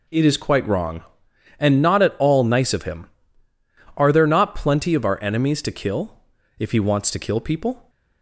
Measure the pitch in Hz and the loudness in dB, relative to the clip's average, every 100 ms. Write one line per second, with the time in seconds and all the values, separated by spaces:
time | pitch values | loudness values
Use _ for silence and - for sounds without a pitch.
0 | _ 160 151 139 - 139 113 95 82 82 | _ 2 2 2 0 0 0 -2 -2 -8
1 | - _ _ _ _ - 147 139 165 202 | -16 _ _ _ _ -2 2 4 4 4
2 | 185 - 143 139 117 123 127 92 - 82 | 2 2 2 4 2 0 0 -4 -6 -12
3 | 85 _ _ _ _ _ _ _ - - | -16 _ _ _ _ _ _ _ -20 0
4 | 143 151 156 160 202 - 147 147 175 156 | 2 4 4 2 0 -2 -2 0 0 -2
5 | 107 98 104 110 135 147 - - 101 107 | -2 -2 -2 -2 -2 -2 -6 -6 -6 -6
6 | 175 _ _ _ _ _ - 117 101 101 | -8 _ _ _ _ _ -2 0 0 -2
7 | - - - 110 - 160 233 254 _ _ | -4 -6 -4 -4 -4 -6 -6 -8 _ _
8 | _ _ | _ _